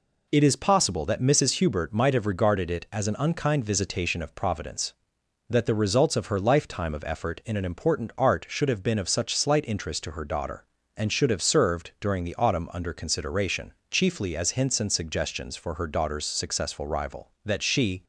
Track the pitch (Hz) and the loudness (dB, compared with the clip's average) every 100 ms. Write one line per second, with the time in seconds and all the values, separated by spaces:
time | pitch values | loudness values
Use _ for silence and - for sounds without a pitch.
0 | _ _ _ 147 147 - - 196 - 85 | _ _ _ 6 6 4 4 4 4 0
1 | 76 107 127 147 131 - 185 101 80 104 | -2 2 4 4 2 2 2 2 0 2
2 | 135 127 104 90 107 101 85 85 - 107 | 2 2 0 4 4 4 0 -4 -4 -4
3 | 104 104 147 170 147 147 104 98 95 - | -2 0 -2 0 0 0 0 -2 0 -2
4 | 87 90 78 - 95 80 71 - - _ | -2 -4 -6 -2 -2 -2 -6 -6 -8 _
5 | _ _ _ _ _ 117 117 107 104 120 | _ _ _ _ _ 0 2 2 2 4
6 | 151 123 95 101 104 147 - - 82 73 | 4 2 -2 0 4 2 2 -4 -4 -4
7 | - 78 85 82 - 107 92 85 160 156 | -6 -6 -6 -8 -4 -2 -2 -2 0 0
8 | 113 - 127 87 - - 143 110 98 107 | -4 2 2 2 -2 -2 0 0 0 0
9 | 92 - 113 - 143 151 - 101 - 76 | 0 -2 -2 -2 2 2 0 -4 -4 -6
10 | 90 80 76 78 67 - _ _ _ - | -6 -8 -4 -4 -4 -10 _ _ _ -4
11 | 107 - - 92 - 160 104 85 - _ | -2 2 2 2 2 4 4 0 -6 _
12 | 104 95 87 - 113 87 85 90 87 80 | -2 0 -2 0 2 2 -4 -6 -6 -6
13 | 82 - 73 90 95 - 62 _ _ - | -4 -4 -2 -2 -2 -4 -8 _ _ 0
14 | 185 - 95 78 90 - 135 - 104 - | 0 0 -4 -2 -2 0 0 0 0 -2
15 | 80 85 78 - 65 - 87 78 82 85 | -2 -2 -2 -4 -10 -8 -8 -4 -2 0
16 | 78 76 - - 85 - 76 - 73 73 | 0 -2 -4 -4 -4 -4 -4 -4 -4 -2
17 | 71 62 - _ 104 98 - - 110 92 | -4 -8 -16 _ -4 -2 0 0 0 -2